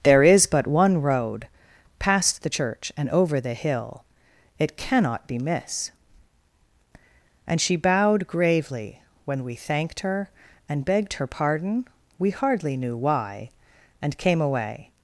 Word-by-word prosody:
"There 140 Hz, -1 st, +8 dB
is 180 Hz, +3 st, +9 dB
but 145 Hz, -4 st, +1 dB
one 175 Hz, +4 st, +4 dB
road, 115 Hz, -5 st, -1 dB, 0.5 s
past 195 Hz, -1 st, +3 dB
the 160 Hz, -, -2 dB
church 140 Hz, -7 st, -4 dB
and 145 Hz, -3 st, -4 dB
over 160 Hz, -5 st, +2 dB
the 125 Hz, -2 st, -5 dB
hill. 135 Hz, -3 st, -5 dB, 0.5 s
It 155 Hz, 0 st, -2 dB
cannot 200 Hz, -, 0 dB
be 125 Hz, -4 st, -5 dB
miss." 160 Hz, +7 st, -4 dB, 1.6 s
And 165 Hz, -1 st, 0 dB
she 180 Hz, -, +3 dB
bowed 190 Hz, +3 st, +3 dB
gravely, 160 Hz, -, -1 dB, 0.2 s
when 140 Hz, -2 st, -4 dB
we 125 Hz, -1 st, -8 dB
thanked 150 Hz, +5 st, -4 dB
her 195 Hz, 0 st, -3 dB, 0.4 s
and 145 Hz, -2 st, -4 dB
begged 200 Hz, +3 st, 0 dB
her 135 Hz, -, -5 dB
pardon, 165 Hz, -, -2 dB, 0.3 s
we 195 Hz, +2 st, +1 dB
hardly 200 Hz, -, -1 dB
knew 125 Hz, -2 st, -5 dB
why, 115 Hz, -5 st, -2 dB, 0.5 s
and 145 Hz, -1 st, -4 dB
came 175 Hz, -3 st, +2 dB
away. 130 Hz, -7 st, -3 dB
150 Hz, 140 wpm, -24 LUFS, 130-185 Hz, 1.6 s, is